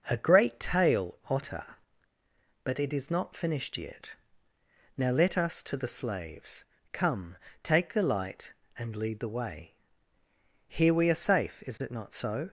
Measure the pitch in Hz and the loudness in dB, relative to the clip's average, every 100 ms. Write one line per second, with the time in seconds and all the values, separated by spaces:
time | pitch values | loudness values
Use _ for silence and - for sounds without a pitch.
0 | - 120 - 185 233 - - 175 175 110 | -4 -2 8 8 6 -2 -2 4 4 4
1 | 90 - - 135 - 80 - - _ _ | 0 -8 -4 -4 -2 -10 -10 -20 _ _
2 | _ _ _ _ _ _ - 127 143 143 | _ _ _ _ _ _ -6 -2 -2 -2
3 | - 170 196 - 165 147 - - 76 - | -2 -2 -2 -4 -2 -2 -4 -8 -10 -12
4 | - - _ _ _ _ _ _ _ - | -18 -20 _ _ _ _ _ _ _ -2
5 | 127 127 185 190 170 - - 131 131 - | 2 4 4 4 -2 -4 -6 -4 -4 -4
6 | 120 95 82 76 - - - _ _ - | -4 -4 -6 -12 -16 -20 -20 _ _ 0
7 | 175 113 85 90 - - - 160 180 220 | 0 0 -6 -14 -20 -16 2 2 2 0
8 | 170 101 95 - - - _ - 117 107 | 2 2 -2 -8 -18 -20 _ -8 -6 -2
9 | 110 107 113 117 117 78 82 _ _ _ | -4 -2 -4 -4 -4 -8 -14 _ _ _
10 | _ _ _ _ _ _ _ - 165 165 | _ _ _ _ _ _ _ 2 4 6
11 | 170 160 - 185 92 - - 117 - 120 | 2 2 2 2 2 -8 -12 -8 -8 -8
12 | 101 - 113 110 180 | -8 -6 -4 -4 -4